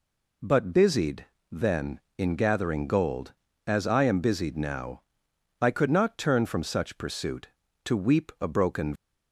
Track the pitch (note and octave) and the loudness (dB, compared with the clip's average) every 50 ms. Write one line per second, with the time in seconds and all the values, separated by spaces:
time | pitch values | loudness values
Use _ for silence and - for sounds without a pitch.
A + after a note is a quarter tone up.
0 | _ _ _ _ _ _ _ _ - G2 C#3+ B2+ G2+ F#2 F2 F3+ G3 G3+ D3+ A#2 | _ _ _ _ _ _ _ _ -2 2 2 2 2 2 4 4 4 6 4 2
1 | E2 D2+ C#2 - - _ _ _ _ _ F2+ D#2+ A#2+ G#2+ F2 D#2 C#2+ D2 C#2 - | 0 0 -4 -8 -14 _ _ _ _ _ -6 -2 0 0 0 0 -2 -4 -6 -10
2 | _ _ _ - G2 F2+ E2+ - A2+ G#2+ G#2+ G2 G2 E2+ D#2 D2 D2 C#2 G#2 G2 | _ _ _ -2 -2 -2 0 2 2 0 2 0 -2 -2 -2 -2 -2 0 2 2
3 | F2+ D2+ B1+ B1+ C2 - _ _ _ _ _ _ _ - G#2 G#2 F#2+ F#2+ A2 C3 | 2 0 -2 -6 -10 -12 _ _ _ _ _ _ _ -2 -2 0 0 2 2 2
4 | C#3 B2+ G2+ F#2 E2 A#2 G#2 E2+ F2+ D2+ D#2+ D#2 D2+ D2 C#2 C2 B1 B1 B1 - | 4 2 2 2 2 0 0 0 -4 -4 -2 -4 -4 -4 -4 -6 -8 -10 -12 -14
5 | _ _ _ _ _ _ _ _ _ _ _ _ A#2+ - - - D#3 C3+ D3 F#3 | _ _ _ _ _ _ _ _ _ _ _ _ 0 0 2 0 0 2 2 2
6 | A3 A3 _ - - D#3 C3+ A#2+ A#2 - - F2+ E2 - - G2+ E2+ - - _ | 2 0 _ -4 0 2 2 2 2 0 -2 -4 -4 -2 -4 -4 -4 -4 -8 _
7 | - D2 - - - D#2 B1+ B1+ - _ _ _ _ _ _ _ _ - B2+ G#2 | -8 -8 -8 -6 -6 -6 -6 -8 -12 _ _ _ _ _ _ _ _ -2 -2 0
8 | F2+ A2+ D3 D#3+ - - - _ - E2+ - G2+ F#2 F2+ - - D#2+ D2 D2 - | 4 2 2 2 2 -4 -10 _ -6 -2 2 2 2 2 0 -2 -2 -2 -4 -6
9 | _ _ _ _ _ _ | _ _ _ _ _ _